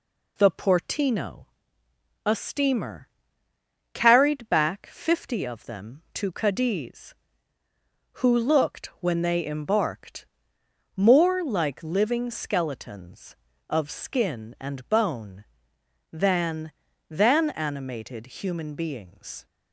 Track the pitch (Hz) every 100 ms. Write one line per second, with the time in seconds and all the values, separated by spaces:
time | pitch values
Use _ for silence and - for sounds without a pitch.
0 | _ _ _ _ 202 - - 180 - -
1 | 277 214 104 60 - _ _ _ _ _
2 | _ _ - 220 - - 277 254 127 90
3 | - _ _ _ _ _ _ _ _ -
4 | 233 240 285 294 226 165 151 196 - -
5 | - 339 - 226 123 117 - 104 104 139
6 | _ - 196 - 214 196 254 190 123 -
7 | - _ _ _ _ _ _ _ _ _
8 | _ - 247 240 233 302 160 - - _
9 | 175 170 170 175 160 151 147 208 135 95
10 | - - _ _ _ _ _ _ _ -
11 | 202 277 359 370 330 202 151 - 156 185
12 | 208 240 247 - - 185 165 131 - 104
13 | 90 90 - - _ _ _ 160 147 -
14 | - 262 196 117 110 - 135 139 - 220
15 | 202 123 104 95 - _ _ _ _ _
16 | _ 160 196 180 170 160 156 _ _ _
17 | _ 156 214 302 302 - 151 143 131 120
18 | 110 117 113 - 196 170 151 147 165 127
19 | 90 85 - - _ _ _